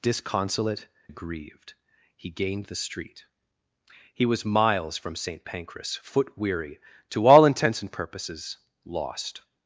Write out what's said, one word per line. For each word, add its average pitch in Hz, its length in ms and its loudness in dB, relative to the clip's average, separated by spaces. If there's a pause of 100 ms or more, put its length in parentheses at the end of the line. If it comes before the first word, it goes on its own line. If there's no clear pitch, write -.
Disconsolate 107 840 -2 (200)
aggrieved, 80 680 -12 (420)
he 90 140 -12
gained 98 340 -4
the 95 100 -12
street. - 500 -10 (880)
He - 120 0
was 117 200 0
miles 104 520 2
from - 180 -10
Saint 82 300 -10
Pancras, - 560 -12
foot - 340 -4
weary, 87 440 -6 (320)
to 110 160 2
all 151 180 12
intents 131 360 2
and 101 100 -10
purposes - 640 -12 (280)
lost. 80 560 -8 (240)